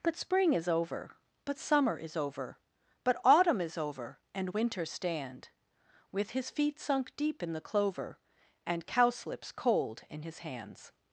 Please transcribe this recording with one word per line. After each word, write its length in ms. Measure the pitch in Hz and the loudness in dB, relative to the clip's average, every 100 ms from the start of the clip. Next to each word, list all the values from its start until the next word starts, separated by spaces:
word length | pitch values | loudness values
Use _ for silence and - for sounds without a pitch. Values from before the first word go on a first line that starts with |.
But 140 | 339 330 | -2 -2
spring 360 | - 370 370 | 0 4 4
is 140 | 196 175 | 4 2
over, 440 | 165 165 123 - - _ _ | 0 0 -4 -8 -16 _ _
but 120 | - 285 | -8 -6
summer 400 | - 294 262 160 | 2 4 4 0
is 200 | 160 165 | -4 -2
over, 400 | 143 139 123 - _ _ _ _ | -2 -4 -8 -10 _ _ _ _
But 180 | - 247 | 0 4
autumn 380 | 254 311 359 220 | 6 8 6 2
is 160 | 170 165 | 0 -2
over, 420 | 151 139 120 139 _ | -4 -4 -10 -12 _
and 160 | 196 185 | -4 -2
winter 360 | 202 233 196 | 0 0 -2
stand 640 | 160 - 180 160 135 127 - _ _ _ _ _ _ | -6 -2 -2 -2 -6 -10 -18 _ _ _ _ _ _
With 200 | 190 202 | -6 -2
his 180 | 262 254 | -4 -4
feet 300 | - 294 - | -2 -2 -2
sunk 360 | - 269 262 | 0 0 0
deep 280 | - 302 311 | -4 -4 -2
in 100 | 165 | -4
the 80 | 160 | -6
clover 560 | - 208 202 185 120 - _ _ _ _ | -2 0 0 -2 -10 -10 _ _ _ _
And 220 | - 170 - | -4 -4 0
cowslips 640 | - 240 240 160 127 - | 4 4 4 -8 -8 -10
cold 500 | - 254 190 127 151 - | -2 2 2 0 -6 -12
in 140 | 151 | -10
his 180 | 160 - | -10 -10
hands. 520 | 165 123 104 98 - _ _ | -10 -8 -10 -14 -20 _ _